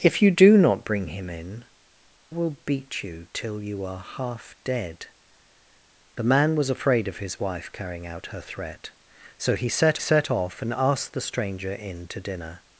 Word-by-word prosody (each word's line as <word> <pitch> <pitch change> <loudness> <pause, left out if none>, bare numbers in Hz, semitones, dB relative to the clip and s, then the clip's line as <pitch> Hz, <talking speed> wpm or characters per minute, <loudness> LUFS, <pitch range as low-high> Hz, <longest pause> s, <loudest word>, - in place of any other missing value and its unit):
If 170 - +5
you 205 -2 +8
do 190 +4 +11
not 185 -5 +6
bring 100 -6 -2
him 95 +3 -8
in 90 +7 -11 0.7
will 165 -3 -3
beat 135 -2 -3
you 85 -3 -11
till 105 -2 -6
you 105 -1 -6
are 95 0 -8
half 120 -3 -7
dead." 110 -11 -5 1.1
The - - -4
man 140 +6 +5
was 145 -3 +1
afraid 125 -5 +2
of 95 - -7
his 95 -3 -7
wife 90 -3 -5
carrying 90 -3 -9
out 85 0 -10
her - - -10
threat, - - -10 0.5
so - - +1
he 120 +1 -2
set 155 +4 +3
set 150 -3 +3
off 90 -8 -2
and 115 +1 -3
asked 130 +2 +1
the 140 - -3
stranger 95 -6 -4
in 95 -4 -10
to 95 - -9
dinner. 90 -3 -9
105 Hz, 180 wpm, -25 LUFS, 95-135 Hz, 1.1 s, do